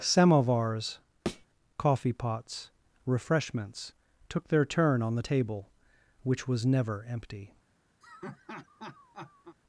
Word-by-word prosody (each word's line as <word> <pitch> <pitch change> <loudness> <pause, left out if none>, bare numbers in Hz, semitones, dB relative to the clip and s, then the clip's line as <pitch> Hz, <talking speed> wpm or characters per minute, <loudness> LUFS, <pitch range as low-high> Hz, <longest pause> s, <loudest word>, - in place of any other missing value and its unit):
Samovars, 125 - +5 0.8
coffee 130 -4 +2
pots, 115 -1 -7 0.3
refreshments 125 -3 -2 0.4
took 170 - -5
their 155 -3 +4
turn 145 -5 +3
on 115 +1 -1
the 120 - -2
table, 110 -7 -2 0.5
which 130 0 -1
was 125 -2 -1
never 120 -5 +1
empty. 105 -4 -11
125 Hz, 85 wpm, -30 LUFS, 110-135 Hz, 0.8 s, Samovars